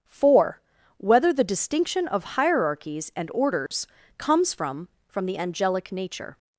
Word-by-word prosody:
Four 280 0 +5 0.4
Whether 240 - +5
the 275 -6 +2
Distinction 340 - -1
of 200 - -4
Hierarchies 155 - 0
and 170 -2 -6
Orders 280 +3 -1 0.3
Comes 335 +4 +2
from 150 +7 -7 0.2
from 195 -2 -5
the 185 +1 -4
Angelic 185 +2 -2
Nature? 185 -1 -8
195 Hz, 130 wpm, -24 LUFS, 175-285 Hz, 0.4 s, Four